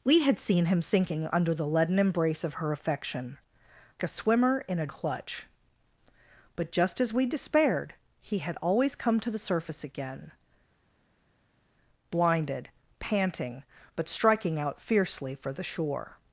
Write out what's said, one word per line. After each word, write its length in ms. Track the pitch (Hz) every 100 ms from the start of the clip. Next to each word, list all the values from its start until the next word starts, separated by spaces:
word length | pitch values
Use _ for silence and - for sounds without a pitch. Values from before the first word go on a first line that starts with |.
We 200 | 247 330
had 160 | 277 208
seen 260 | - 175
him 160 | 165 180
sinking 460 | - 190 185 156 160
under 220 | 175 165
the 140 | 160 147
leaden 320 | 160 160 185
embrace 440 | 196 175 160 156
of 120 | 156
her 160 | - 156
affection 680 | 151 - 143 - - 123 135 _ _ _ - - -
a 60 | -
swimmer 560 | - - 233 254 262 -
in 120 | 175
a 60 | 151
clutch; 600 | - 156 127 - - - _ _ _ _ _ _ _ _ - _ -
but 140 | 160
just 280 | - 185 -
as 140 | 247
we 100 | 226 254
despaired 680 | 311 - 302 302 156 147 - _ _
he 180 | - 202
had 180 | 147 -
always 340 | 170 208 277 -
come 240 | 247 220
to 100 | 240
the 80 | 208
surface 460 | - 170 - -
again, 480 | 139 - 131 135 147 - _ _ _ _ _ _ _ _ _ _ _ _ _ _ _ _ _
blinded, 580 | 170 170 165 147 135 - _ _ _
panting, 680 | - 208 185 - 127 120 - - - -
but 120 | 160
striking 500 | - 226 220 175 160
out 220 | 147 -
fiercely 540 | - 214 185 - 131
for 180 | 139 139
the 100 | 135
shore. 560 | - - 156 135 107 - _